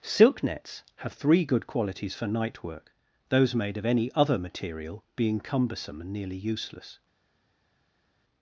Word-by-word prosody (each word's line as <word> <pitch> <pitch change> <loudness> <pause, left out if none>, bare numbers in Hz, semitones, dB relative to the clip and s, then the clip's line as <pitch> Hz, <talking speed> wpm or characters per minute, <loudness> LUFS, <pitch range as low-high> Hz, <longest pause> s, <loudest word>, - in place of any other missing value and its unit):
Silk 230 +6 +7
nets - - -5 0.2
have - - -8
three 165 +4 +4
good 130 -5 0
qualities 100 - -4
for 120 - -5
night 110 +1 -3
work, 80 -2 -11 0.4
those 130 -1 +4
made 100 -3 -1
of 105 +1 -6
any 120 0 +2
other 145 -4 +4
material 90 +1 -8
being 110 -3 0
cumbersome 125 - -3
and 90 +4 -9
nearly 95 -2 -6
useless. 110 +3 -7
110 Hz, 145 wpm, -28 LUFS, 95-125 Hz, 0.4 s, Silk